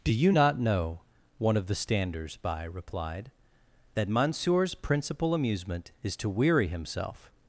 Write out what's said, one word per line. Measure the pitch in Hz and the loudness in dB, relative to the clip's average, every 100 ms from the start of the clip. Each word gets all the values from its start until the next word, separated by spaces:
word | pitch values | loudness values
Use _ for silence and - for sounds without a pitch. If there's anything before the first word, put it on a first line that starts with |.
"Do | - | 2
you | 110 175 | 4 4
not | 175 143 135 | 6 4 4
know," | 113 98 82 82 _ _ _ _ | 2 2 0 -6 _ _ _ _
one | 110 107 | 2 2
of | 92 | 0
the | |
standers | 101 - 107 92 82 78 - | -4 0 0 0 -4 -8 -6
by | 87 80 | -6 -6
replied, | 82 90 - 92 82 85 123 _ _ _ _ _ _ | -8 -10 -8 -6 -6 -8 -12 _ _ _ _ _ _
"that | - 101 | -4 0
Monsieur's | 110 143 160 175 180 185 | 2 2 0 0 2 0
principal | - - 147 - 147 165 | -4 -2 -2 -2 -4 0
amusement | 165 127 98 90 87 - _ | 2 2 0 -2 -6 -8 _
is | 104 - | -6 -4
to | 107 | -4
weary | 98 147 160 90 | 2 4 4 2
himself?" | 85 80 - 92 - - _ | -2 -6 -6 -6 -10 -20 _